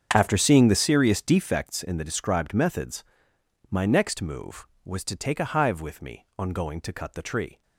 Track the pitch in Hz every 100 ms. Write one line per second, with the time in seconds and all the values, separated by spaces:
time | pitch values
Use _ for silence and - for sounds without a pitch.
0 | _ 107 101 98 - 143 120 98 - 147
1 | 123 98 - 185 - 80 - - - 85
2 | 78 - - 90 78 104 170 - 62 -
3 | _ _ _ _ _ _ _ 95 98 156
4 | 208 - 82 67 50 - - _ - 95
5 | - 98 135 151 185 156 139 85 78 -
6 | 67 55 _ - 92 90 80 82 - -
7 | 78 - - 120 87 _ _